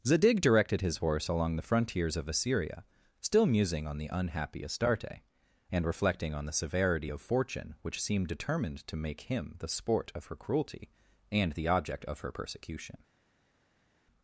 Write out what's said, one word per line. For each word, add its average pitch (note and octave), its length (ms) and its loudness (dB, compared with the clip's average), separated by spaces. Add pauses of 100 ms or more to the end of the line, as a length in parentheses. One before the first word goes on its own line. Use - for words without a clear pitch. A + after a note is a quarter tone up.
Zadig F3 360 6
directed A2 400 6
his F2 160 0
horse D#2 300 0
along E2 300 2
the D#2+ 40 -2
frontiers F#2 560 0
of D2 100 -4
Assyria, G2 580 -2 (340)
still A3 260 4
musing G2 400 4
on D2 140 -4
the D2+ 100 -4
unhappy E2 560 -4
Astarte, - 560 -2 (500)
and F2 140 2
reflecting E2 480 0
on D2 120 -4
the D2+ 80 -6
severity F2 580 0
of D2 120 -6
fortune - 600 -4
which - 200 -6
seemed F#2+ 280 0
determined F2 580 -4
to - 80 -8
make D#2 260 -4
him F2+ 380 -6
the E2 80 -6
sport - 480 -2
of - 120 -10
her - 100 -10
cruelty - 520 -4 (420)
and G2 220 2
the D#2 140 -2
object E2 380 0
of - 160 -6
her C2+ 100 -6
persecution. - 680 -10 (1300)